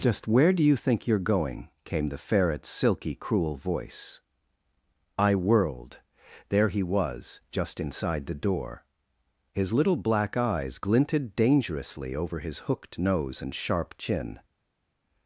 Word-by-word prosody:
"Just 120 Hz, -5 st, +1 dB
where 130 Hz, +11 st, +7 dB
do 180 Hz, -4 st, +2 dB
you 150 Hz, -1 st, +7 dB
think 125 Hz, -3 st, 0 dB
you're 110 Hz, -4 st, +3 dB
going?" 90 Hz, -, -1 dB, 0.2 s
came 75 Hz, -2 st, -2 dB
the 70 Hz, -1 st, -5 dB
Ferret's 85 Hz, 0 st, +1 dB
silky, -, -, +1 dB
cruel 80 Hz, -3 st, -1 dB
voice. 65 Hz, -, -5 dB, 1.0 s
I 100 Hz, 0 st, +5 dB
whirled. 90 Hz, -, +1 dB, 0.5 s
There 105 Hz, +2 st, +4 dB
he 105 Hz, -, -1 dB
was, 85 Hz, -10 st, -3 dB
just -, -, -3 dB
inside 75 Hz, -4 st, -3 dB
the -, -, -5 dB
door. 90 Hz, +5 st, -3 dB, 0.7 s
His 95 Hz, +1 st, -1 dB
little 160 Hz, +8 st, +4 dB
black 105 Hz, -3 st, 0 dB
eyes 100 Hz, -, -1 dB
glinted 125 Hz, +1 st, +1 dB
dangerously 85 Hz, -, +1 dB
over 85 Hz, +3 st, -4 dB
his -, -, -7 dB
hooked -, -, -4 dB
nose 85 Hz, -8 st, 0 dB
and 65 Hz, +1 st, -7 dB
sharp -, -, -2 dB
chin. -, -, -4 dB
100 Hz, 140 wpm, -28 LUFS, 75-115 Hz, 1.0 s, where